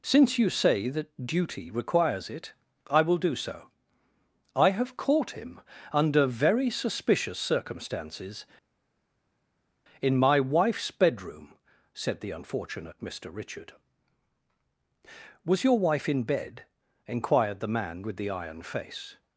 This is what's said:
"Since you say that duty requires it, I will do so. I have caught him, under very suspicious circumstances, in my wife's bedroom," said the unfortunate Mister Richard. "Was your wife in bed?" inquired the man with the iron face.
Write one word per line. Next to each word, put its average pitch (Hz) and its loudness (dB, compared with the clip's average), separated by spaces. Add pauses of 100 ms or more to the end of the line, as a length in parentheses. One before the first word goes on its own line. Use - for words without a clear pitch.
"Since - 6
you 220 4
say 120 2
that 143 -6
duty 135 -2
requires 120 0
it, 131 -12 (360)
I 156 6
will 170 2
do 156 0
so. 82 -10 (840)
I 156 6
have 220 -4
caught 294 2
him, - -12 (320)
under 147 4
very 170 2
suspicious - 0
circumstances, 95 -6 (1500)
in 135 2
my 135 6
wife's 160 0
bedroom," 92 0 (340)
said - -6
the 104 -6
unfortunate 82 -10
Mister - -12
Richard. - -14 (1700)
"Was 180 2
your 254 6
wife 156 2
in 139 2
bed?" 117 -4 (420)
inquired 113 2
the 107 -4
man 92 -4
with 101 -8
the 101 -4
iron 82 -8
face. - -10 (180)